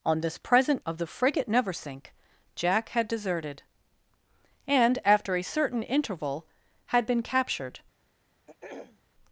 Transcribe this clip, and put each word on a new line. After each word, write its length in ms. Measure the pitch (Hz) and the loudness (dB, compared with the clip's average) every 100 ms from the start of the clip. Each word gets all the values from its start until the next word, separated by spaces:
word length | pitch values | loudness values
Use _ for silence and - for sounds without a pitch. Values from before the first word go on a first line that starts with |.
On 160 | 160 160 | 0 0
this 160 | 160 - | -2 -6
present 460 | - 254 262 269 | 4 4 4 0
of 120 | - 165 | -2 -4
the 100 | 170 | -6
frigate 400 | - 254 302 247 | 0 0 0 2
Neversink, 640 | 226 214 165 147 135 - _ _ _ _ | 0 0 -6 -10 -12 -16 _ _ _ _
Jack 340 | - 175 202 - | -2 0 0 0
had 180 | 240 220 | -2 -2
deserted; 560 | 226 202 175 151 139 _ _ _ _ _ _ _ _ _ _ - | -4 -2 -4 -4 -10 _ _ _ _ _ _ _ _ _ _ 0
and 320 | 277 240 247 | 4 4 4
after 300 | 196 208 - | 4 4 4
a 80 | 180 | -2
certain 400 | 180 302 294 240 | -2 0 0 -2
interval, 640 | - 285 285 170 143 143 _ _ _ _ _ | -2 -2 -2 -4 -4 -4 _ _ _ _ _
had 180 | 240 | 0
been 180 | 240 240 | 2 -2
captured. 580 | 226 254 254 - 127 - _ _ _ _ _ _ - - - - - 214 _ _ _ | 0 -2 -2 -6 -8 -12 _ _ _ _ _ _ -20 -20 -16 -14 -16 _ _ _ _